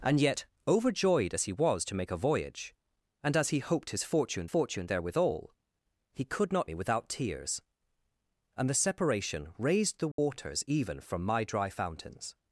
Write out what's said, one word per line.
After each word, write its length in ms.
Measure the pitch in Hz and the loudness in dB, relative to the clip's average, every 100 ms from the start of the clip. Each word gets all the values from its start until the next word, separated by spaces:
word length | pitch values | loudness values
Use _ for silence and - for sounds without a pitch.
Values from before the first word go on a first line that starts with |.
And 180 | 131 143 | 4 4
yet, 260 | 143 - - _ - | 4 0 -8 _ 2
overjoyed 640 | 202 247 202 190 170 90 | 2 2 2 4 4 2
as 100 | - | 0
he 100 | - | -2
was 320 | 95 160 117 | 2 2 2
to 100 | - | -2
make 160 | 95 92 | -2 -2
a 60 | 87 | 0
voyage, 560 | 127 135 71 - - _ _ _ _ _ | 2 0 -2 -10 -16 _ _ _ _ _
and 140 | 147 151 | 0 2
as 120 | 143 | 2
he 100 | 147 | 0
hoped 320 | - 160 - | 0 -2 0
his 120 | 101 | -6
fortune 440 | - 160 123 - | 0 0 2 -4
fortune 420 | 82 170 131 - 87 | 0 0 0 -2 -2
therewithal, 680 | 92 87 117 175 82 - _ _ _ _ _ _ | -2 0 2 2 0 -8 _ _ _ _ _ _
he 100 | - | -8
could 280 | 131 - 202 | -6 -2 0
not 200 | 185 | 0
me 100 | - | -2
without 340 | 82 95 113 - | -4 0 0 -2
tears: 540 | - 120 69 71 - _ _ _ _ _ _ _ _ _ - | -4 -4 -4 -6 -8 _ _ _ _ _ _ _ _ _ -2
and 120 | 131 | 0
the 60 | |
separation 800 | 135 196 190 170 107 - 78 76 85 | 2 0 2 2 2 0 -6 -8 -2
raised 400 | 127 196 214 - | 2 4 2 0
the 100 | 160 | -4
waters 540 | - 147 - - - - | 0 -2 -2 -8 -8 0
even 340 | 147 101 69 | 0 0 -6
from 240 | - 90 | -6 -4
my 180 | 92 113 | 0 0
dry 240 | 110 107 98 | 0 -2 -2
fountains. 640 | - 90 78 - 64 - - _ | -4 -6 -6 -14 -14 -16 -16 _